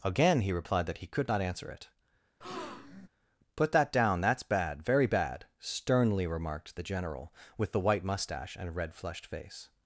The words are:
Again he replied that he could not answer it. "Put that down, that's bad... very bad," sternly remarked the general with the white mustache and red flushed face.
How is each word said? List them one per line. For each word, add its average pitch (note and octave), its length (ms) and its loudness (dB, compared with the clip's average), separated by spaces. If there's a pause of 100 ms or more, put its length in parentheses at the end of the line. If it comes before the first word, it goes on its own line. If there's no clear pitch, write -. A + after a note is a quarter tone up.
Again C3 380 4
he G2 120 0
replied F2 340 0
that F2 120 -6
he F#2 80 -12
could C3+ 200 -4
not G#2+ 140 0
answer F2+ 280 -4
it. - 200 -16 (1700)
"Put D#3 160 0
that D3+ 200 4
down, G#2 300 4
that's A2 220 2
bad... D#2+ 400 -2
very C3 240 4
bad," D#2+ 400 0 (120)
sternly A2 680 2
remarked E2 480 -4
the F2 80 -8
general D#2+ 500 -6 (240)
with G#2+ 160 -2
the G#2+ 80 2
white F#2+ 240 4
mustache F2 540 -4
and F2 180 -8
red E2 220 -4
flushed - 320 -10
face. - 420 -12 (160)